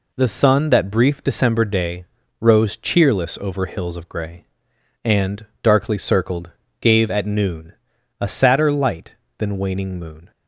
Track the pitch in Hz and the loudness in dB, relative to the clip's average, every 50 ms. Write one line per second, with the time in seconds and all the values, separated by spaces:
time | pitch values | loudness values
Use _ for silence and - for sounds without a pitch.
0 | _ _ _ - 131 120 - - - 135 131 143 156 156 131 107 82 98 101 113 | _ _ _ -2 -2 0 2 2 4 4 4 2 2 2 2 2 2 0 0 2
1 | 123 139 143 - _ 143 - - 131 120 113 113 113 104 98 92 87 85 87 90 | 2 2 0 -2 _ -4 0 0 0 0 2 0 0 0 -2 -2 -2 -4 -6 -10
2 | 90 _ _ _ _ _ _ _ 110 113 110 110 113 101 - _ - - - 175 | -14 _ _ _ _ _ _ _ 4 4 6 6 4 2 -4 _ -8 0 2 4
3 | 160 143 113 92 85 80 - - - 101 85 95 92 87 - - 90 87 85 87 | 4 4 2 0 -2 -6 -6 -8 -8 -6 -4 -4 -6 -6 -6 -6 -6 -6 -6 -8
4 | 85 _ - 85 80 80 85 82 _ _ _ _ _ _ _ _ _ _ _ _ | -12 _ -8 -8 -8 -8 -12 -18 _ _ _ _ _ _ _ _ _ _ _ _
5 | _ 120 107 101 98 95 101 98 - _ _ _ - 113 107 104 - - 110 101 | _ 0 0 2 0 -2 -4 -6 -10 _ _ _ 2 2 2 2 2 -2 -4 -4
6 | - - 110 95 - - 90 85 85 - _ _ _ _ _ _ - 117 110 110 | 0 0 0 0 0 -2 -6 -8 -8 -12 _ _ _ _ _ _ 2 4 4 4
7 | 113 104 95 104 92 104 104 104 104 95 85 80 80 82 _ _ _ _ _ _ | 2 0 -2 -4 -2 -2 -2 0 -2 -2 -4 -6 -14 -20 _ _ _ _ _ _
8 | _ _ _ _ 202 101 - - - 127 - 151 156 151 143 147 139 120 90 82 | _ _ _ _ -4 -4 0 2 2 2 4 2 2 0 0 0 -2 -2 -4 -4
9 | - - _ _ _ _ _ _ 107 101 101 95 98 95 92 95 95 95 92 90 | -12 -20 _ _ _ _ _ _ -4 -4 -2 -2 -2 -2 -2 -4 -4 -6 -6 -8
10 | 85 80 78 76 85 90 _ _ _ | -10 -10 -12 -16 -20 -20 _ _ _